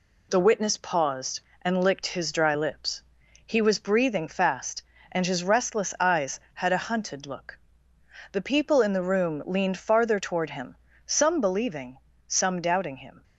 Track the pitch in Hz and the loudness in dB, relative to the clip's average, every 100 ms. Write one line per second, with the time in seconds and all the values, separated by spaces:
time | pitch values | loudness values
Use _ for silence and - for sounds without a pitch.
0 | _ _ _ 185 185 226 214 - - 175 | _ _ _ 4 4 4 0 -4 -2 0
1 | 151 131 - - _ - 180 185 185 190 | 0 -2 -8 -10 _ -6 -2 2 2 0
2 | - 185 156 165 156 147 151 - - - | -4 -4 -4 2 2 2 -2 -4 -10 -10
3 | _ _ _ - - 226 220 202 - 214 | _ _ _ -20 -4 2 2 0 0 2
4 | 262 196 160 - 175 127 - - _ _ | 2 -2 -6 0 0 0 -8 -14 _ _
5 | - 185 180 180 175 226 - 226 180 - | -6 -2 0 -2 2 2 2 -4 -4 0
6 | 180 170 135 - _ - 180 180 - 226 | 2 2 0 -8 _ -4 0 0 0 -4
7 | 208 139 143 127 - - _ _ _ _ | -4 -10 -10 -12 -14 -20 _ _ _ _
8 | _ - - 196 - 285 285 294 208 190 | _ -20 -6 -6 0 0 4 4 4 2
9 | 180 190 175 147 - 185 190 185 - 220 | 0 0 0 -2 -2 0 0 -2 2 2
10 | 233 208 - 170 156 139 127 - _ _ | 4 0 0 -4 -4 -8 -12 -16 _ _
11 | - - 294 339 202 185 240 151 127 131 | -4 2 2 2 0 0 -4 -6 -12 -16
12 | _ _ _ - 190 180 170 180 165 131 | _ _ _ 0 0 0 0 0 -2 -10
13 | 131 - _ | -16 -20 _